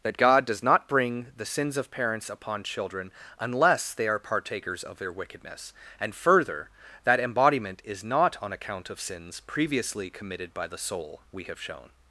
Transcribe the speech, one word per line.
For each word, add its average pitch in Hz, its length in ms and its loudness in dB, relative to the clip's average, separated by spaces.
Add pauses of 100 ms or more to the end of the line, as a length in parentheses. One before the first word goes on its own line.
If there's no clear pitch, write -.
That 110 140 -4
God 131 280 8
does 110 180 -4
not 139 260 4
bring 120 380 2 (100)
the - 80 -8
sins 147 320 -2
of 131 140 -6
parents 110 380 -4
upon 104 340 -6
children 95 480 -6 (280)
unless 127 540 2
they 113 140 0
are 107 120 0
partakers 98 640 -4
of - 140 -12
their 95 140 -6
wickedness, - 640 -14 (260)
and 107 160 -4
further, 139 560 2 (320)
that 123 160 4
embodiment 120 640 2
is 101 180 -8
not 143 380 2
on 104 100 -6
account 95 380 -8
of 98 100 -10
sins 87 420 -10
previously 127 680 -2
committed 90 440 -10
by 87 140 -4
the 87 100 -10
soul, 80 440 -8 (100)
we 92 120 -10
have 82 160 -10
shown. 67 320 -12 (180)